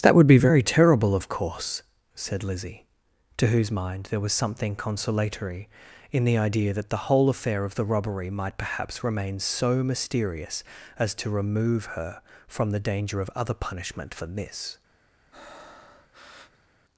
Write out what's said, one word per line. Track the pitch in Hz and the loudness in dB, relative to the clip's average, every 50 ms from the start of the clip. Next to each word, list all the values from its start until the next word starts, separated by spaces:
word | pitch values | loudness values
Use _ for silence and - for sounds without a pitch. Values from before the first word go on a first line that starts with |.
"That | - 117 160 | 6 8 8
would | 170 160 | 8 10
be | 135 139 | 10 10
very | 123 123 127 160 143 110 | 8 8 6 4 4 4
terrible, | - - 151 165 170 151 110 110 101 98 | 4 4 6 6 6 6 6 4 2 2
of | 92 - | 0 -2
course," | - - - 95 82 82 - - - - - - _ _ _ _ _ _ | -4 -6 -4 -4 -6 -6 -8 -8 -8 -10 -10 -12 _ _ _ _ _ _
said | - - - 104 95 104 | -12 -8 -6 -6 -6 -4
Lizzie, | 98 92 90 95 87 - - _ _ _ _ _ _ _ _ _ _ _ | -4 -6 -6 -8 -10 -14 -16 _ _ _ _ _ _ _ _ _ _ _
to | - 135 | 0 2
whose | 113 117 117 110 104 | 4 4 4 2 2
mind | 110 95 92 92 92 98 98 - | 0 -2 -2 -2 -4 -6 -6 -4
there | 110 104 | -4 -2
was | 101 104 - | -2 -2 0
something | - 127 107 104 - 113 104 101 | 0 -2 -2 -2 -4 -4 -4 -4
consolatory | - - 113 104 101 - - 110 107 107 107 - - 107 95 87 92 101 _ - - - - - - - - | -4 -4 -4 -4 -4 -2 -2 0 0 0 -2 -2 -6 -8 -8 -8 -10 -12 _ -20 -20 -20 -20 -20 -20 -14 -4
in | - 131 120 | -2 0 2
the | 120 117 | 2 2
idea | 110 107 107 101 113 104 101 95 | 2 2 2 2 2 0 2 0
that | 104 104 - | -2 -4 -4
the | - | -6
whole | 104 - - 139 135 139 135 | -6 0 2 4 4 6 4
affair | 127 - - 127 107 101 101 | 2 0 -2 -2 -2 0 -2
of | 98 - | -4 -2
the | - 110 | -4 -2
robbery | 101 110 104 98 110 101 95 90 92 | 0 0 -2 -2 -2 -6 -6 -6 -6
might | 98 101 95 95 - | -6 -6 -6 -6 -6
perhaps | - 107 - - - 98 - - - - | -8 -8 -8 -6 -8 -8 -8 -8 -6 -4
remain | 120 110 104 98 98 98 95 | -2 -2 -2 -4 -4 -6 -6
so | - - - - 127 123 123 131 131 | -6 -6 -4 -2 0 0 0 0 0
mysterious | 131 127 - - - - 120 110 95 85 78 73 - - - - - - - - - - - | -2 -2 -4 -6 -4 -2 -2 -2 -2 -4 -8 -8 -8 -10 -12 -12 -14 -20 -20 -20 -20 -4 -4
as | 117 101 - | -4 -4 -2
to | - - 110 | -6 -6 -2
remove | 104 101 101 104 104 107 113 117 117 113 104 - - | -2 -2 -2 0 0 0 2 2 0 0 -2 -6 -8
her | - 82 87 101 - _ _ - - _ | -8 -8 -8 -10 -14 _ _ -20 -20 _
from | - - - 120 107 | -14 -4 -2 -2 0
the | 101 104 | 0 -2
danger | 101 113 101 101 104 101 104 98 | -2 -2 -2 -2 -4 -4 -4 -4
of | 95 - - | -4 -4 -6
other | 127 117 113 113 | -6 -4 -4 -4
punishment | _ - - 98 87 90 - - - 73 - - | _ -6 -8 -8 -8 -10 -10 -10 -10 -12 -12 -10
for | - 82 | -10 -10
this. | 85 92 104 92 - - - - - - _ _ _ _ _ _ _ _ _ _ _ - - - - - - - - - - - - - - _ _ _ - - - - - - _ _ _ _ _ _ _ _ _ _ | -8 -8 -8 -8 -8 -10 -12 -12 -12 -14 _ _ _ _ _ _ _ _ _ _ _ -20 -20 -20 -20 -20 -20 -20 -20 -20 -20 -20 -20 -20 -20 _ _ _ -20 -20 -20 -20 -20 -20 _ _ _ _ _ _ _ _ _ _